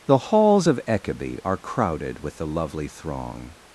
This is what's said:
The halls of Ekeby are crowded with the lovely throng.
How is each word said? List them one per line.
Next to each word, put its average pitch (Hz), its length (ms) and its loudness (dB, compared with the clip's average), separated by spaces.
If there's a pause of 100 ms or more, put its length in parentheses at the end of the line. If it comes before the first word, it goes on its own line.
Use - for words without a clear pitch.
The 135 240 4
halls 208 360 6
of 127 220 4
Ekeby 67 560 -4
are 92 140 -2
crowded 76 640 -4
with 76 160 -8
the 82 100 -6
lovely 78 420 -4
throng. 64 680 -10 (200)